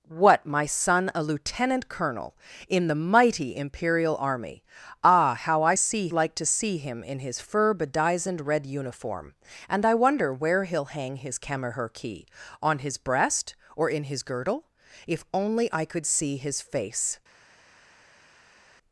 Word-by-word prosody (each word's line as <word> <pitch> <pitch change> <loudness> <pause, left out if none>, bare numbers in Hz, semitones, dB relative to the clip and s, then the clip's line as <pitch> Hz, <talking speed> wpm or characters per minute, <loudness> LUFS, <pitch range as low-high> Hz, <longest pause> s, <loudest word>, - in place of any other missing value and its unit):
"What, 170 +1 +6
my 150 0 0
son 180 +5 +2
a 170 - -1
lieutenant 245 - -2
colonel! - - -5 0.3
in 180 -2 +1
the 150 - +1
mighty 180 - +4
Imperial 160 +3 -1
army! 130 -4 -5 0.4
Ah, 175 -2 +7
how 160 -1 0
I 165 +3 +5
see 200 -3 +2
like 160 -1 0
to 160 - -3
see 200 +3 +2
him 125 -6 -9
in 135 +3 -9
his 130 -2 -7
fur 215 +1 +2
bedizened 165 +1 -1
red 150 0 0
uniform! 120 - -9 0.3
And 195 +3 0
I 225 0 +6
wonder 255 - +3
where 165 +8 +1
he'll 160 -6 -4
hang 135 -2 -7
his 130 -3 -7
Kammerherr 125 -4 -6
key - - -12 0.3
on 155 0 +2
his 140 -2 -5
breast - - 0 0.2
or 160 +2 +1
in 155 -1 -3
his 140 -3 -6
girdle? 190 - -5 0.4
If 165 -2 -4
only 220 +5 +1
I 160 0 -1
could 160 0 -6
see 145 -4 +2
his 140 0 -4
face! - - -3
155 Hz, 150 wpm, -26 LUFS, 140-185 Hz, 0.4 s, Ah